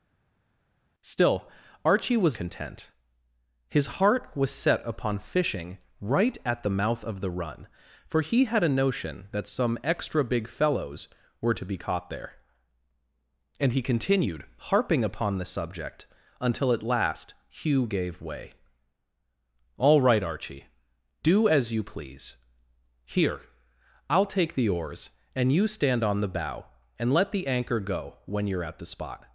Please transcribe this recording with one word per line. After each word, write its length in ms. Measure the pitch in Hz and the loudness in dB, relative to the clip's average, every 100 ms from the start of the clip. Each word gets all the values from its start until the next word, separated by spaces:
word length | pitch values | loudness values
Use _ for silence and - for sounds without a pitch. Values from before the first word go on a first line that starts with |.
| _ _ _ _ _ _ _ _ _ _ | _ _ _ _ _ _ _ _ _ _
Still, 460 | - - 170 95 - - - - | -8 4 4 4 -4 -20 -20 -2
Archie 320 | 156 208 - 233 | 2 2 2 2
was 200 | 175 | 2
content. 580 | 120 87 - 76 - - _ _ _ _ _ _ _ _ | 0 -6 -6 -10 -10 -16 _ _ _ _ _ _ _ _
His 200 | 147 139 | 0 0
heart 480 | - 196 247 - | 2 2 2 -4
was 160 | 143 135 | -2 0
set 340 | - 156 120 | 2 2 2
upon 340 | 117 113 113 101 | -2 -4 -4 -4
fishing 580 | - 180 175 92 85 92 _ _ | -2 -2 -2 -6 -8 -14 _ _
right 360 | 101 143 240 - | -2 2 2 0
at 180 | 123 120 | -4 -2
the 60 | 101 | 0
mouth 340 | 98 107 117 | 0 0 -2
of 180 | - 98 | -4 -6
the 100 | 95 | -4
run, 360 | 90 82 64 - _ - - - | -4 -6 -10 -18 _ -20 -20 -2
for 140 | 160 | -2
he 240 | 151 233 | 2 2
had 180 | 240 220 | 2 2
a 140 | 165 131 | 2 2
notion 500 | 135 123 80 - 98 | 2 0 -6 -10 -6
that 160 | 104 - | -4 -4
some 300 | - 120 117 | 0 0 0
extra 400 | 135 175 - 151 | -2 -4 -2 -2
big 240 | 120 120 110 | 0 -2 -2
fellows 600 | - 151 113 71 76 - _ _ _ | -2 0 0 -4 -8 -10 _ _ _
were 120 | 117 | -2
to 120 | 117 | -2
be 120 | 92 95 | -4 -6
caught 320 | - 90 - | -2 -4 -4
there, 240 | 71 - - _ _ _ _ _ _ _ _ _ _ _ _ | -10 -10 -16 _ _ _ _ _ _ _ _ _ _ _ _
and 140 | 135 | 0
he 80 | 123 | 2
continued 640 | 120 117 - 196 117 78 - - | 0 0 2 2 2 -4 -12 -20
harping 460 | - 202 240 147 | 0 0 2 0
upon 340 | 107 - 104 98 | 0 0 -2 0
the 80 | |
subject 640 | 90 - 85 90 73 - - _ _ _ | -2 -4 -6 -6 -10 -12 -20 _ _ _
until 320 | 123 117 131 | -2 2 2
at 100 | 120 | 0
last 500 | 113 120 85 78 - - _ | 0 0 0 -2 -10 -16 _
Hugh 380 | - 156 139 117 | -6 0 2 2
gave 340 | 101 90 82 | -2 -2 -6
way. 320 | 82 71 55 - _ _ _ _ _ _ _ _ _ _ _ - | -10 -10 -12 -20 _ _ _ _ _ _ _ _ _ _ _ 2
"All 240 | 143 151 | 6 6
right, 220 | 127 110 | 6 4
Archie. 420 | 87 78 - 69 - _ _ _ _ _ | 2 -6 -10 -12 -18 _ _ _ _ _
Do 240 | 151 196 220 | 4 6 6
as 240 | 156 113 | 4 2
you 100 | 113 | -2
please. 560 | 101 - 69 67 - - _ _ _ _ _ _ | -4 -8 -10 -10 -10 -10 _ _ _ _ _ _
Here! 380 | - 185 139 73 - _ _ _ _ _ - | -4 0 0 -2 -12 _ _ _ _ _ 0
I'll 180 | 156 196 | 2 2
take 260 | 190 160 | 0 0
the 160 | - 110 | 0 0
oars, 400 | 85 78 85 - _ _ | 0 -4 -8 -12 _ _
and 160 | 131 127 | 0 2
you 160 | 151 214 | 4 2
stand 360 | - 139 123 | 2 2 2
on 180 | 107 101 | 0 0
the 60 | 101 | -2
bow, 380 | 90 78 58 - _ _ - | -2 -6 -8 -14 _ _ -4
and 120 | 120 | 0
let 200 | 147 196 | 2 2
the 160 | 202 147 | -2 -2
anchor 320 | 127 120 117 | -4 -2 -4
go 380 | 98 87 73 - | -2 -4 -6 -14
when 200 | - 104 | -6 -2
you're 180 | 104 92 | -2 -2
at 160 | 80 - | -4 -6
the 60 | |
spot." 380 | 85 - 78 60 - | -6 -6 -8 -10 -14